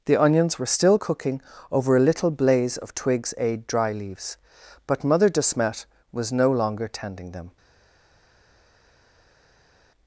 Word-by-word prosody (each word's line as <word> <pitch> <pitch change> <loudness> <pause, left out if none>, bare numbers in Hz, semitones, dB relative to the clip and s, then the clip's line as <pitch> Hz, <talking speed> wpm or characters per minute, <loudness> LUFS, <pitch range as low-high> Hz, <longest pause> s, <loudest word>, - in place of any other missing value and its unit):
The 145 - +4
onions 160 +2 +3
were 125 - -5
still 185 - +5
cooking 140 -9 -3 0.3
over 135 -1 +3
a 130 - +5
little 165 +2 +2
blaze 130 -4 +1
of - - -14
twigs 125 -3 -2
aid 115 0 -4
dry 115 -2 -1
leaves, 100 -3 -10 0.5
but 140 -1 -2
Mother 160 +9 +4
De 155 -5 -1
Smet 115 -4 -1 0.3
was 120 -1 -5
no 130 +1 +3
longer 110 -2 -2
tending 95 -5 -12
them. 90 -1 -14
130 Hz, 135 wpm, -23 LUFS, 110-145 Hz, 0.5 s, still